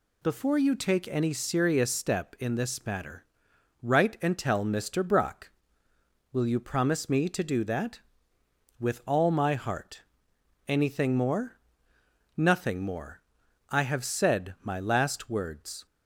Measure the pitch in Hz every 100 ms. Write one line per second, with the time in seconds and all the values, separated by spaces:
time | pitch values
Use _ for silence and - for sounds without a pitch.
0 | _ _ 165 151 269 294 277 262 - 185
1 | 180 151 160 143 - 170 170 147 123 -
2 | - 101 - - 123 117 127 - - 98
3 | 78 82 _ _ _ _ _ _ 117 131
4 | 214 - 170 180 139 104 104 104 - 185
5 | 180 190 98 - - _ _ _ _ _
6 | _ _ _ 127 120 117 120 135 131 156
7 | - 139 170 - 160 127 107 117 226 -
8 | _ _ _ _ _ _ _ _ 120 120
9 | - 143 170 156 143 139 117 87 - -
10 | _ _ _ _ _ _ - 143 143 139
11 | 135 127 127 170 247 _ _ _ _ _
12 | _ _ _ - 165 180 - 92 98 87
13 | 71 - _ _ _ _ _ 143 131 143
14 | 131 - 185 107 90 - 107 92 98 117
15 | 139 - - 110 85 76 - - - _